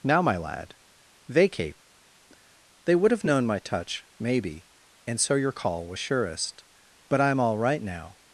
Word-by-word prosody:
"Now, 150 +5 +5
my 175 - +2
lad, 80 -4 -9 0.5
vacate! 165 - +2 1.1
They 175 - +5
would 210 +6 +5
have 235 -3 +1
known 140 -8 +3
my 105 -3 0
touch, - - -5
maybe, 95 -9 -3 0.4
and 115 -1 -3
so 140 - +4
your 135 -1 +1
call 85 -6 -4
was 90 +1 -9
surest; - - -2 0.5
but 140 - +3
I'm 140 -1 +4
all 115 -3 +2
right 125 +7 +1
now." 90 -2 -10
120 Hz, 160 wpm, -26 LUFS, 90-145 Hz, 1.1 s, Now